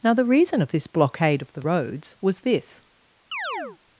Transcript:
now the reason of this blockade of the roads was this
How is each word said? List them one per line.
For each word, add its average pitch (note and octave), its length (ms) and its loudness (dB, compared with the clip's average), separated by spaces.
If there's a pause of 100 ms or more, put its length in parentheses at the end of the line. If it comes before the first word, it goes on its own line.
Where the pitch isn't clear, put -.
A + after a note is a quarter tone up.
now A#3 120 4
the B3 100 2
reason C#4 360 4
of C#3+ 100 0
this D#3 160 -2
blockade D3+ 560 2
of B2 100 -14
the C#3 100 -14
roads D3 640 -4
was F#3+ 200 -2
this - 400 -2 (1200)